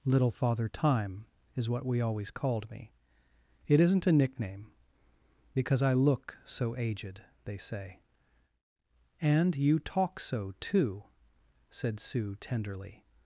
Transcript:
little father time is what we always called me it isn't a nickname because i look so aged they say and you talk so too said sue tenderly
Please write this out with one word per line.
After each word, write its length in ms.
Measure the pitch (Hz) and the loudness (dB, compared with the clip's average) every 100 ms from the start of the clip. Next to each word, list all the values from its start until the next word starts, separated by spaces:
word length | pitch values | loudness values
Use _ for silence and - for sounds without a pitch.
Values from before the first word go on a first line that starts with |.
little 260 | 131 131 123 | 2 2 2
father 360 | - 123 117 113 | 2 -2 0 -4
time 580 | - 156 123 101 95 110 _ _ | 0 2 2 -2 -10 -16 _ _
is 140 | - 117 | -6 -4
what 160 | 120 | -4
we 160 | 127 120 | -2 -2
always 300 | 117 107 101 | 0 -4 -6
called 380 | - 139 113 107 | -6 -4 -4 -6
me 200 | 110 - _ _ _ _ _ _ _ - | -16 -18 _ _ _ _ _ _ _ 4
it 120 | 147 | 6
isn't 280 | 175 190 185 | 8 4 6
a 40 | |
nickname 600 | 156 131 - 98 98 110 _ _ _ _ _ _ _ _ | 6 4 0 -8 -10 -18 _ _ _ _ _ _ _ _
because 300 | 131 127 131 | -4 0 2
i 100 | 135 | 4
look 440 | 127 143 135 - - | 4 4 2 -4 -20
so 320 | - - 117 | -12 -6 -4
aged 460 | 123 117 107 101 95 - _ | -4 -4 -6 -10 -16 -20 _
they 120 | - 101 | -14 -10
say 420 | - 104 95 90 _ _ _ _ _ _ _ _ _ _ _ _ | -8 -10 -10 -18 _ _ _ _ _ _ _ _ _ _ _ _
and 340 | 151 151 180 | 2 4 2
you 240 | 139 143 151 | 2 2 2
talk 400 | - 190 185 - | 0 -2 -2 -4
so 340 | - 120 98 - | -6 -6 -6 -10
too 440 | - 196 123 98 - _ _ _ _ _ _ | -2 0 0 -4 -14 _ _ _ _ _ _
said 300 | - 120 107 | -6 -6 -4
sue 360 | - 123 104 | -4 -4 -4
tenderly 680 | 101 - 120 104 95 95 101 _ _ | -8 -6 -4 -4 -8 -14 -18 _ _